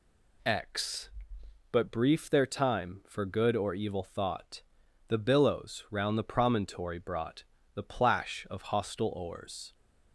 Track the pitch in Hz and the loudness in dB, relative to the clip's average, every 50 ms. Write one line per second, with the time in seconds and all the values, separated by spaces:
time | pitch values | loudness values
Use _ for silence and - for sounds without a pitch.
0 | _ _ _ _ _ _ _ - - 120 107 92 - - - - - - - - | _ _ _ _ _ _ _ -4 0 0 0 0 -2 -6 -8 -8 -6 -6 -8 -10
1 | - - - - - - - - - - - - _ _ - 120 107 101 - 113 | -12 -12 -14 -14 -12 -12 -12 -14 -12 -16 -18 -20 _ _ 2 2 2 2 2 2
2 | 120 139 156 160 - - - 143 131 127 - - 139 131 117 98 90 90 90 95 | 4 4 4 4 2 2 4 4 4 2 2 0 0 2 2 0 -4 -6 -10 -14
3 | _ - - - 101 95 90 110 113 120 117 110 101 101 87 98 107 104 98 98 | _ -10 -4 -4 -4 0 2 4 4 4 4 2 0 0 -2 -2 -4 -2 -2 -4
4 | 92 - - 104 101 92 82 - - _ - - _ _ _ - _ _ _ _ | -6 -4 -4 -2 -2 -2 -2 -4 -10 _ -18 -18 _ _ _ -20 _ _ _ _
5 | _ _ 110 110 104 113 131 147 143 117 87 65 - - - - - _ 107 101 | _ _ -2 0 2 4 6 6 6 4 4 0 -6 -12 -14 -14 -12 _ -2 0
6 | 101 107 107 110 104 - - 127 120 123 120 107 98 - - - 87 87 85 87 | 0 2 0 0 -2 0 2 2 4 4 4 2 0 -2 -6 -8 -6 -6 -6 -8
7 | - - 90 82 80 - - - - _ _ _ _ _ _ 107 98 _ - - | -6 -6 -4 -4 -4 -6 -10 -16 -20 _ _ _ _ _ _ -10 -10 _ 0 2
8 | 123 120 104 90 - - - - - - 98 98 - - - 104 101 - - - | 4 4 4 4 0 -6 -10 -10 -10 -10 -12 -10 -4 -2 -2 -2 -2 -4 -4 -2
9 | 113 107 - 90 87 85 - - - - - - - - _ _ _ _ _ _ | -2 -2 -2 -4 -8 -8 -8 -10 -12 -14 -14 -14 -14 -16 _ _ _ _ _ _
10 | _ _ | _ _